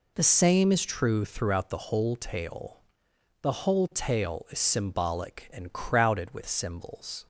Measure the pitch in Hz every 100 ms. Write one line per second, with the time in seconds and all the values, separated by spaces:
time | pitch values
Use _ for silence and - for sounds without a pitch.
0 | _ - 170 - 175 180 190 185 - -
1 | 120 107 104 - 107 95 - 95 - 110
2 | 113 120 - 92 85 - - - _ _
3 | _ _ _ _ 143 131 - 196 180 -
4 | - 113 90 82 - - - 117 98 92
5 | 87 85 87 - - - 90 - - 120
6 | 113 98 87 - - - 90 85 - -
7 | - -